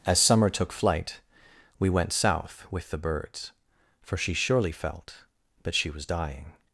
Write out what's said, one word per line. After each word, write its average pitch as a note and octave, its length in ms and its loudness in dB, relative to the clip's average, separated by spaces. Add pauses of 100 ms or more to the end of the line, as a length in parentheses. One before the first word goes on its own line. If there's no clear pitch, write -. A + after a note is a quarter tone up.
As F#2 160 2
summer A2 300 6
took - 240 -2
flight E2+ 460 0 (580)
we G2 100 2
went F2+ 240 2
south - 600 0
with F2+ 180 -8
the F2+ 80 -6
birds. - 540 -6 (500)
For - 160 -8
she - 160 -4
surely G#2+ 380 2
felt - 540 -10 (360)
that - 140 -6
she - 160 -2
was D2 160 -12
dying. D#2 480 -6 (200)